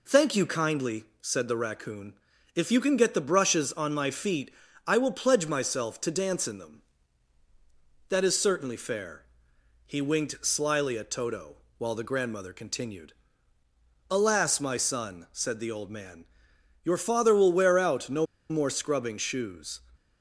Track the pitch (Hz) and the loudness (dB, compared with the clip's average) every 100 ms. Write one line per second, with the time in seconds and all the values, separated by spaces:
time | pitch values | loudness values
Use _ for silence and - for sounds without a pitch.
0 | - 269 302 208 175 160 156 151 127 110 | 6 4 6 2 0 0 0 0 -2 -6
1 | - _ - 139 123 117 113 104 - 104 | -10 _ -4 -4 -2 -2 -4 -6 -10 -12
2 | 101 - _ _ _ - 165 240 277 262 | -14 -18 _ _ _ -4 2 2 4 4
3 | 226 196 135 190 190 170 135 - 151 147 | 4 2 2 4 4 2 0 -4 -4 0
4 | 139 131 202 160 120 - - - - 214 | -2 -2 -2 -4 -6 -16 -20 -12 0 2
5 | 262 - 254 247 156 147 127 135 117 - | 2 0 2 2 2 -2 -2 -4 -6 -6
6 | - 160 190 180 - 101 80 76 _ _ | -4 -2 -2 -2 -4 -8 -14 -20 _ _
7 | _ _ _ _ _ - - - _ - | _ _ _ _ _ -20 -20 -20 _ -20
8 | - 190 185 - 208 175 135 113 - 110 | -2 2 2 4 2 2 -4 -8 -6 -6
9 | 90 73 _ _ _ _ _ _ _ 143 | -6 -14 _ _ _ _ _ _ _ -4
10 | 143 156 143 - - - 147 151 139 113 | 0 0 0 -4 -2 0 2 2 0 -2
11 | 104 - 120 107 76 73 _ _ 117 110 | -6 -4 -4 -4 -10 -20 _ _ -4 -4
12 | 113 135 123 107 92 - 107 - 120 98 | -2 -2 -2 -6 -10 -14 -8 -6 -6 -10
13 | 78 _ _ _ _ _ _ _ _ _ | -16 _ _ _ _ _ _ _ _ _
14 | _ 190 214 214 160 - 139 123 - 127 | _ 2 4 4 2 0 0 -2 -2 -2
15 | 110 90 82 - - 113 113 107 101 107 | -6 -10 -16 -6 -4 -4 -6 -6 -8 -12
16 | 92 82 85 _ _ _ _ _ 156 175 | -14 -18 -20 _ _ _ _ _ -2 -2
17 | - 233 226 208 190 175 185 180 180 127 | 0 2 6 6 6 6 6 6 4 0
18 | - 143 160 _ - 156 139 - - 139 | -2 -2 -2 _ -4 0 0 -2 -2 -2
19 | 117 104 - 131 110 87 76 - - - | -2 -6 -6 -4 -6 -10 -14 -14 -16 -20
20 | _ _ | _ _